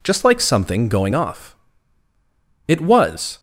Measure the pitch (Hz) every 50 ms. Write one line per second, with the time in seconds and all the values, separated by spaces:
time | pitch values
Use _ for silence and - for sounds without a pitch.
0 | _ - 185 - - 247 247 240 - - 131 104 95 - 90 104 120 107 110 98
1 | 95 98 117 160 160 90 - - - - _ _ _ _ _ _ _ _ _ _
2 | _ _ _ _ _ _ _ _ _ _ _ _ _ - 160 - 156 175 233 247
3 | 117 80 80 78 - - - _